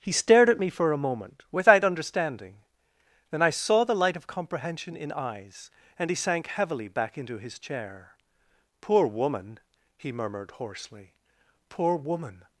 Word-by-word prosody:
He 195 - -7
stared 235 +6 +8
at 235 - +4
me 185 -2 -1
for 165 -2 +1
a 150 - 0
moment 130 -3 -6
without 195 +2 +8
understanding, 160 - -2 0.7
then 155 0 -5
I 170 -1 +6
saw 220 +9 +3
the 240 -1 0
light 185 -2 +2
of 175 - -13
comprehension 170 -1 -8
in 150 0 -9
eyes, 100 -9 -10 0.3
and 175 -1 -3
he 180 - 0
sank 170 -3 -1
heavily 165 - -4
back 110 +5 -5
into 125 -5 -9
his 120 +2 -13
chair. 95 -9 -11 0.7
"Poor 210 0 +4
woman!" 110 -3 -4 0.4
he 140 - -9
murmured 105 -5 -8
hoarsely. 100 -5 -13 0.6
"Poor 175 0 0
woman!" 160 - -7
155 Hz, 155 wpm, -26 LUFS, 110-180 Hz, 0.7 s, stared